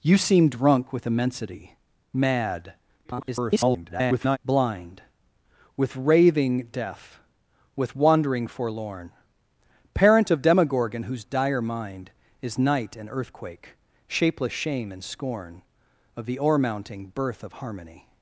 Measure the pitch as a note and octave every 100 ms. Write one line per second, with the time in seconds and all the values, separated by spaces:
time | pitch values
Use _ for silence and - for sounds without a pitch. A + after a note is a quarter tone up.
0 | D3 F#3+ - F#3+ D#3 A#2+ C#3+ C3 B2 B2
1 | - A#2 B2 - A2 F2 - _ _ _
2 | _ C3 C3+ B2+ G#2+ F2 F2 - _ _
3 | - B2 - A#2+ A#2 G#3+ B2 A#2+ F2 -
4 | B2+ B2 C3+ C3+ B2+ C3+ B2 F#2+ F2 F#2+
5 | - _ _ _ _ _ _ - C3+ C3
6 | C3+ E3 F3 D3+ C3 B2 A#2 B2+ G#2 E2+
7 | - - _ _ _ _ _ - B2+ C3+
8 | D3+ D#3+ D3 B2 A#2 - A#2 A2 G#2+ F#2
9 | F2 _ _ _ _ _ _ _ _ -
10 | G3+ A3 G#3 D#3 D3 F#3 D#3 C3 A#2 A2+
11 | G#2+ B2+ - C3 C#3 C3+ A#2 A#2 G#2+ F#2+
12 | F#2 _ _ _ A#2+ B2+ C3+ C#3+ G#2+ G#2+
13 | G#2 B2+ A#2+ - G2 E2+ - _ _ _
14 | _ - E3 - B2 - D#3 C3+ G#2+ F#2
15 | - - C3+ A2+ E2+ E2+ _ _ _ _
16 | _ - A2+ B2+ D3 D3+ B2+ G#2 G2 G2+
17 | F#2+ C3+ C3+ A2 G2+ - B2+ G2 E2 D2+
18 | _ _